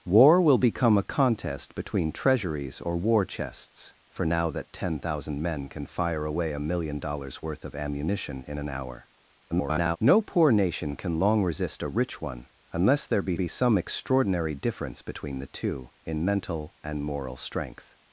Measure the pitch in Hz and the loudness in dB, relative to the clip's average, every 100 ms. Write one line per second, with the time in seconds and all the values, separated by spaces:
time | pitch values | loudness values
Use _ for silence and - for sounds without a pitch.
0 | 90 98 139 180 165 123 117 - 120 104 | 6 8 10 8 6 6 4 4 4 4
1 | - - 131 113 80 71 - - - 98 | 4 2 2 2 -2 -6 -8 -8 -2 0
2 | 80 - 139 131 92 76 69 - 85 85 | 0 0 0 2 0 -4 -6 -6 -4 -2
3 | 101 113 95 - 65 - - - - _ | 2 2 2 -4 -6 -8 -16 -16 -16 _
4 | _ - 82 82 82 71 - - 92 78 | _ -2 0 2 0 -2 -8 -6 -4 -2
5 | 85 76 73 73 85 76 69 - 69 - | -2 -4 -4 -4 -2 -4 -6 -8 -8 -2
6 | 85 80 76 78 82 73 76 87 78 73 | -2 0 -2 -2 -2 -2 -2 -2 -2 -4
7 | 76 73 69 - 80 73 73 71 73 71 | -4 -6 -6 -8 -8 -6 -8 -6 -4 -2
8 | 78 101 - 67 64 73 73 67 64 60 | -2 -2 -4 -8 -6 -6 -4 -6 -8 -10
9 | - _ _ _ _ 85 71 76 82 85 | -16 _ _ _ _ -2 0 0 0 2
10 | 117 202 214 175 156 107 95 - 76 71 | 4 4 2 2 4 6 2 0 -6 -4
11 | 92 80 98 110 92 80 90 - 73 87 | -2 2 2 4 2 0 -4 -4 -4 -2
12 | 127 - 76 64 62 _ _ 82 98 139 | -2 -4 -8 -8 -14 _ _ 2 2 2
13 | - 107 85 87 87 - 123 101 - - | 2 0 0 -2 -2 0 2 2 0 -8
14 | - 131 110 90 80 73 117 - 69 62 | 0 2 2 0 0 -2 -4 -4 -8 -8
15 | - - 73 67 67 - 110 71 62 _ | -10 -8 -6 -6 -8 -4 -4 -4 -8 _
16 | - 78 90 101 - 82 76 _ 76 76 | -6 -2 0 0 -2 -6 -6 _ -6 -4
17 | 73 71 65 64 - 92 71 58 - _ | -4 -4 -6 -8 -6 -6 -6 -10 -20 _
18 | _ | _